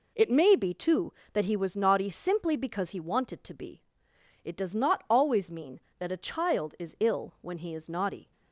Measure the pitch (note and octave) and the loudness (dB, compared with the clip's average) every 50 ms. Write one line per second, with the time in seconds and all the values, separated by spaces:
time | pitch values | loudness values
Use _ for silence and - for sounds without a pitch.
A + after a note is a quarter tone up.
0 | _ _ _ - - - A#3+ C#4 F4 G#4 G4+ C4 G#3 F3+ F3 - - D#4+ E4 A#3 | _ _ _ 0 2 4 4 4 6 6 6 6 4 -4 -2 -2 2 2 2 2
1 | E3+ - _ _ - _ _ G#3 F#3+ F#3+ G#3+ G3 F#3+ F#3 - G3+ G3+ F#3+ G3 G3 | 2 -4 _ _ -20 _ _ -2 0 0 0 0 0 -2 -2 2 4 4 4 4
2 | G3 G3+ - - - E4+ G4 G#4+ - E4 D#4 A#3 A#3+ B3 - G#3 F#3 - - F#3 | 2 -2 0 2 2 4 2 2 2 0 -2 -2 -4 -6 -4 -4 -4 -4 -4 -8
3 | D#3 E3 F#3+ B3 C4 - F3 - _ - - - - G#2+ C#2+ - _ _ _ _ | -6 -2 -2 -2 -2 -2 -10 -12 _ -16 -12 -12 -12 -14 -14 -18 _ _ _ _
4 | _ _ _ _ _ _ _ _ _ - E3+ - F#3+ F3 F#3 G#3+ B3 D4+ F#4 - | _ _ _ _ _ _ _ _ _ -10 -6 -4 -4 -2 0 0 2 2 0 0
5 | - _ A3 B3+ D4 D4 B3+ G#3 F#3 - E3+ E3 D#3 C3+ - - _ _ _ _ | 0 _ 4 4 4 4 2 0 0 -2 -8 -10 -10 -12 -14 -16 _ _ _ _
6 | F3+ F3 F#3 F3+ - - - D#4+ E4+ F4+ D4+ G3 D#3 D#3 - _ E3+ D#3+ - _ | -6 -6 -6 -6 -6 -8 -4 -2 0 0 0 0 -2 -6 -8 _ -12 -12 -4 _
7 | G#3+ A3+ F#3+ C#3 A#2 E3+ _ _ - E3+ F3+ D#3+ E3 E3+ D#3+ D#3+ - - E3 F3 | 0 0 0 0 -6 -10 _ _ -10 -10 -10 -8 -8 -8 -8 -8 -8 -6 -4 -2
8 | G3 G3 D3 A2 - _ _ _ _ _ | -2 -2 -4 -8 -14 _ _ _ _ _